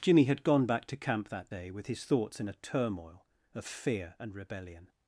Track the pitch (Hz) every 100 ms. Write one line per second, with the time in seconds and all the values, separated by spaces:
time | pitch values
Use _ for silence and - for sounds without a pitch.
0 | - 170 135 143 - 143 123 117 - 135
1 | - 110 104 101 - 98 90 98 101 110
2 | - 135 104 - 101 - - 135 120 92
3 | 82 87 _ _ _ 117 - - 147 107
4 | 85 - 120 98 98 98 90 85 90 _